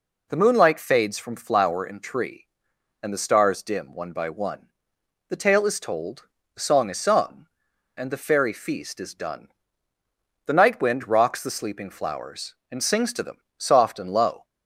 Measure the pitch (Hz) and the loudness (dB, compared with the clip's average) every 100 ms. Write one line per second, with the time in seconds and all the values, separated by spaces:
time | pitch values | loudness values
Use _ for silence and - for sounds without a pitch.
0 | _ _ _ 151 220 240 165 160 - 127 | _ _ _ 2 4 6 6 4 2 2
1 | 107 - - 117 - 107 92 87 92 101 | 2 -4 -10 -12 0 2 2 0 -6 -10
2 | - 131 87 - _ _ _ _ _ _ | -8 -6 -6 -8 _ _ _ _ _ _
3 | 107 98 - 110 101 92 - 98 69 85 | -8 -6 2 4 4 2 -6 -6 -6 -12
4 | 87 82 82 80 98 73 _ _ _ _ | -8 -6 -6 -4 -6 -6 _ _ _ _
5 | _ _ _ 180 202 202 208 202 - 85 | _ _ _ -4 2 2 2 -4 -6 -6
6 | 87 135 _ _ _ - - 147 107 85 | -8 -12 _ _ _ -12 2 2 2 -2
7 | - 208 - 67 _ _ _ _ _ - | 2 2 0 -10 _ _ _ _ _ -12
8 | 131 135 - 147 127 98 - 135 71 - | -10 -8 0 2 2 -4 -8 -8 -8 -12
9 | 92 - 82 65 - _ _ _ _ _ | -14 -10 -8 -8 -14 _ _ _ _ _
10 | _ _ _ _ - 151 226 - 127 120 | _ _ _ _ 0 4 4 4 0 0
11 | 98 110 120 - 135 - 110 - 98 - | 2 4 4 0 -10 -8 -8 -8 -14 -8
12 | 85 69 64 - - _ _ 127 - 214 | -6 -6 -12 -14 -16 _ _ -6 -2 0
13 | 233 - 78 - _ _ - 135 113 - | -2 -6 -10 -12 _ _ 4 4 4 -2
14 | 92 101 113 - _ _ | -4 0 0 -2 _ _